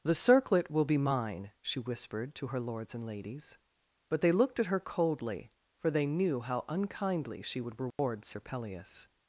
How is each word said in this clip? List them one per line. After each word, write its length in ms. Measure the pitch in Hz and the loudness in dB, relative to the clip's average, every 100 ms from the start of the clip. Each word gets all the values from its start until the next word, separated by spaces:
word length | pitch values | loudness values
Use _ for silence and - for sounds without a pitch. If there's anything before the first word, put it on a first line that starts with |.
'The 120 | 147 | 2
circlet 560 | 170 - 262 262 180 - | 2 8 8 8 2 4
will 140 | 156 | 0
be 120 | 143 151 | 4 4
mine,' 540 | 139 135 110 90 101 _ | 4 2 0 -6 -10 _
she 180 | - 135 | -6 -4
whispered 540 | 120 117 - 107 131 | -4 -6 -4 -6 -6
to 140 | - 127 | -6 -4
her 120 | 127 | -4
lords 360 | 120 113 110 | -4 -6 -6
and 100 | 120 | -8
ladies. 540 | 113 104 101 139 - - _ _ _ _ _ | -6 -6 -8 -10 -14 -20 _ _ _ _ _
But 120 | 156 | 2
they 100 | 170 | 4
looked 280 | 180 269 - | 6 4 2
at 60 | |
her 140 | 185 190 | 0 0
coldly, 720 | - - 165 147 117 95 - _ _ _ | -2 0 2 2 -2 -4 -8 _ _ _
for 140 | 170 | 0
they 160 | 147 143 | 2 0
knew 320 | 160 190 127 | 0 0 0
how 260 | 117 123 - | -2 -4 -2
unkindly 760 | 170 202 - 196 175 117 107 | -4 -4 -2 -2 -2 -4 -8
she 180 | - 127 | -6 -6
would 200 | 120 120 | -6 -6
reward 440 | 127 - 135 110 | -6 -2 -2 -2
Sir 160 | - 104 | -8 -12
Pelleas. 680 | - 131 113 92 98 - - _ | -8 -8 -6 -8 -10 -14 -16 _